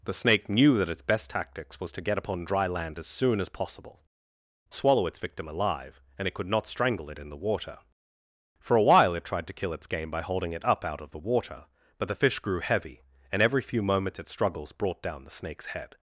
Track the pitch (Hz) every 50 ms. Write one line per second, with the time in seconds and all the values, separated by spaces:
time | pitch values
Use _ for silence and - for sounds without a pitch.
0 | - - 98 - - 123 110 101 - - 101 113 139 147 131 104 92 82 82 -
1 | - - 107 - - - - 98 90 - - - 78 _ - - 92 85 - -
2 | 85 101 104 95 - - 95 87 85 - 101 98 98 90 90 87 82 80 78 87
3 | 80 - - - 131 127 113 101 92 - - - 95 - - - - - - _
4 | _ _ _ _ _ _ _ _ _ _ _ _ _ _ - - - 135 139 120
5 | 92 82 - - - 95 _ - - 78 76 85 101 101 82 67 65 67 - -
6 | _ _ _ - 98 92 - - 98 90 107 110 - - - - 120 127 117 87
7 | 76 73 73 71 73 73 73 73 90 107 107 92 - - - - _ _ _ _
8 | _ _ _ _ _ _ _ _ _ _ _ _ _ - 120 113 104 127 170 185
9 | 131 92 85 85 - - - 87 80 - - - 101 90 80 76 - - - 80
10 | 80 80 78 82 85 - 92 95 92 85 82 85 - 123 113 - - 85 73 71
11 | 76 76 - 78 76 104 123 117 - - - - 80 _ _ _ _ _ _ _
12 | 107 90 101 - - 131 - - - 107 92 85 - - 120 101 - 76 64 _
13 | _ _ _ _ _ _ - 98 107 117 135 135 - - - 113 101 95 98 95
14 | 95 95 - - 85 - - - 110 98 80 82 76 - - - 104 95 85 _
15 | - 87 78 69 67 67 - - - 82 76 - - - - - - - - _
16 | _ _ _